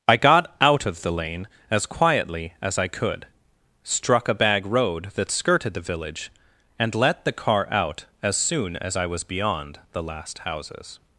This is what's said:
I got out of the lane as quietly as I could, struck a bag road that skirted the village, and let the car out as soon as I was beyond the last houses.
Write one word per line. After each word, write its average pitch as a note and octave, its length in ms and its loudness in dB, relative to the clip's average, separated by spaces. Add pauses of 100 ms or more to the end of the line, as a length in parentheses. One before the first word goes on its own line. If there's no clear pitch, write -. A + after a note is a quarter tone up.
I A#2 100 8
got D#3+ 440 6
out C#3+ 240 6
of F2+ 160 -4
the F2 100 -2
lane E2+ 360 -6 (220)
as G#2+ 160 2
quietly E2+ 760 0
as G2 160 -2
I F#2 100 0
could, F2+ 400 -6 (560)
struck - 440 2
a A#2+ 60 0
bag G2+ 320 2
road G2 500 0
that G2+ 160 -2
skirted D#3+ 440 0
the G2 60 -6
village, E2 520 -8 (460)
and A2+ 160 -2
let B2+ 300 0
the - 80 0
car G#2 380 0
out F2+ 360 -2 (160)
as G2+ 140 0
soon G2+ 420 -2
as F#2 180 -6
I F2+ 100 0
was E2+ 180 -4
beyond F2+ 560 -4 (120)
the F2 100 -6
last D#2+ 380 -10
houses. - 600 -10 (200)